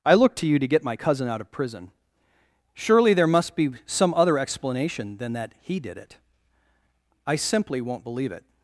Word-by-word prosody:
"I - - +9
look 260 -1 +5
to 165 - -2
you 150 -1 +4
to 135 - -1
get 155 +3 +2
my 120 -4 -4
cousin 135 0 -1
out 110 -1 -5
of - - -18
prison. 110 -10 -8 0.8
Surely 225 -1 +5
there 175 -4 +4
must 170 +1 +2
be 150 -5 +1
some 185 -4 +2
other 170 -3 +4
explanation 130 -5 -4
than 120 -1 -7
that 115 -1 -8
he 180 +8 -6
did - - -12
it. - - -19 1.1
I 145 +2 0
simply 155 - -1
won't 125 0 -7
believe 125 +2 -5
it." - - -14
140 Hz, 195 wpm, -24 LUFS, 120-170 Hz, 1.1 s, I